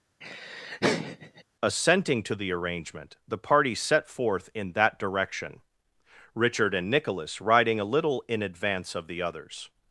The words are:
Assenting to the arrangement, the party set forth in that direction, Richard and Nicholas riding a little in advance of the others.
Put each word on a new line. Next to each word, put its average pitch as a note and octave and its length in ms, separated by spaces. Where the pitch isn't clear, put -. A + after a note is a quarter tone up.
Assenting D3 600
to G#2+ 140
the F#2+ 160
arrangement, F2 640
the G#2+ 120
party C#3+ 360
set - 320
forth G#2+ 480
in F#2+ 180
that G#2+ 240
direction, F#2+ 640
Richard A2+ 400
and F#2 160
Nicholas G2+ 520
riding A2+ 400
a G2+ 40
little C#3 440
in G#2+ 140
advance F#2+ 520
of E2+ 140
the F2 160
others. D#2 480